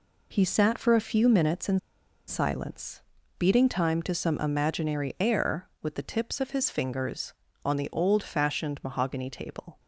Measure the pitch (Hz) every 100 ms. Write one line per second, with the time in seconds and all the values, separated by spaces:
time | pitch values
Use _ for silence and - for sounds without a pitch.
0 | _ _ _ - 185 - 208 233 - 233
1 | - 214 240 214 156 170 - 190 _ _
2 | _ _ - - 147 131 - - - -
3 | _ - _ _ 180 233 254 - 165 165
4 | 165 175 170 156 147 147 147 - 156 147
5 | 143 - 220 202 - 175 - _ 156 -
6 | - 220 220 - 262 277 - - 131 127
7 | 127 - - _ _ _ - 143 143 -
8 | 185 208 - 165 147 - 151 143 135 131
9 | 131 131 131 - - - - -